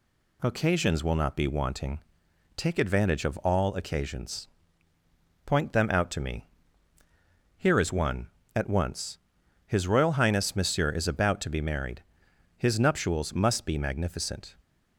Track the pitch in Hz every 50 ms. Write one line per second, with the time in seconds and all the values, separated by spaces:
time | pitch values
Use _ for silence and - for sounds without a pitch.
0 | _ _ _ _ _ _ _ _ - 123 - - - 160 180 165 - 104 82 76
1 | 78 82 82 80 76 67 - - 76 67 69 73 69 64 65 - 69 67 71 76
2 | - _ _ _ _ _ _ _ _ _ _ - - 165 175 - 135 92 98 101
3 | 104 92 78 71 - 80 69 - - 90 90 92 98 98 - 92 - - 85 76
4 | 69 69 - 62 - - - - - _ _ _ _ _ _ _ _ _ _ _
5 | _ _ _ _ _ _ _ _ _ - 143 143 151 - - 113 110 110 - 90
6 | 87 - - - 67 65 60 57 - _ _ _ _ _ _ _ _ _ _ _
7 | _ _ _ _ _ _ _ _ _ _ _ _ - 185 175 117 82 - - 90
8 | 80 67 62 62 60 - _ _ _ _ _ 113 - - 98 98 78 62 - -
9 | - - - _ _ _ _ _ _ _ _ _ _ _ 113 101 90 90 104 127
10 | 151 165 151 139 123 110 104 101 - - - 98 90 - - - 80 73 - 82
11 | 85 87 78 76 104 104 95 - - - 76 78 76 78 76 71 67 62 62 -
12 | - _ _ _ _ _ _ _ _ _ _ _ - 123 110 107 120 147 156 -
13 | - 92 85 78 73 - 78 85 98 117 120 - - - 80 73 71 69 67 69
14 | 85 85 - 85 - - - - - - - _ _ _ _ _ _ _ _